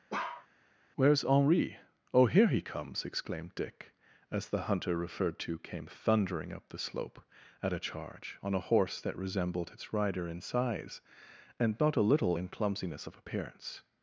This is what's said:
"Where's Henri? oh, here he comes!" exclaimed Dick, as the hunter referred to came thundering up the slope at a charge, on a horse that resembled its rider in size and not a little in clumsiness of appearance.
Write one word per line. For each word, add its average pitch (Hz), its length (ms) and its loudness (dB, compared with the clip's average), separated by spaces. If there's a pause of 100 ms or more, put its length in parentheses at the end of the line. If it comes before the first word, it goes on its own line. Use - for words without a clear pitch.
(960)
"Where's 143 300 6
Henri? 139 520 4 (360)
oh, 127 140 8
here 175 200 6
he 123 140 2
comes!" - 420 -8
exclaimed 85 500 -6
Dick, - 400 -6 (380)
as - 180 -4
the 101 220 -2
hunter 90 240 0
referred 85 440 -2
to 85 200 -6
came - 280 -10
thundering 92 640 0
up - 160 -14
the - 80 -10
slope - 440 -8 (400)
at 95 120 0
a 85 80 -4
charge, - 640 -10
on 98 100 -2
a 92 160 -2
horse 101 320 4
that - 160 -4
resembled 90 540 -2
its - 200 -14
rider 95 360 0
in 85 120 -6
size 123 640 -4 (580)
and 113 200 2
not 151 180 2
a 110 80 4
little 107 320 4
in 90 140 -4
clumsiness 95 580 -4
of - 140 -12
appearance. - 640 -8 (200)